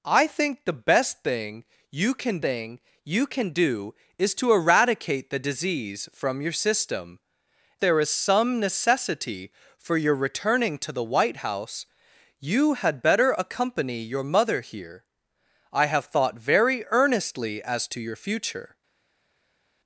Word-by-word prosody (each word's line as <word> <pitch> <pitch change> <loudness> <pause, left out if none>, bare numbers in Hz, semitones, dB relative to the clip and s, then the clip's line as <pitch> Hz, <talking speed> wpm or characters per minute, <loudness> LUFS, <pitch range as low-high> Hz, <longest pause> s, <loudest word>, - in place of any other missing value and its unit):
I - - +5
think 295 -3 -2
the 180 - -1
best 120 -8 +2
thing 110 -1 -4 0.3
you 190 - 0
can 230 -9 -3
thing 120 -1 -4 0.3
you 210 - 0
can 235 -5 -3
do 120 - -1 0.2
is 195 +1 +1
to 240 0 +3
eradicate 175 - +3
the 140 - -3
disease 135 - -4
from 135 0 -4
your 165 +3 -3
system, 210 - -1 0.6
there 170 -5 +3
is 150 - +1
some 225 +5 +2
necessity 190 - -1 0.2
for 170 - -2
your 150 -2 +2
returning 190 - 0
to - - -6
the 120 - -4
White 115 - +1
House, - - -6 0.5
you 275 - +2
had 150 - -1
better 265 - +5
accompany 185 - -3
your 135 +4 -5
mother 215 +11 +2
here. 90 -6 -14 0.7
I 145 +1 +4
have 145 -2 -1
thought 130 -3 0
very 230 - +3
earnestly 200 - +1
as 120 -3 -2
to 120 - -7
your 115 -1 -7
future. 475 - -6
160 Hz, 140 wpm, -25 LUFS, -, 0.7 s, I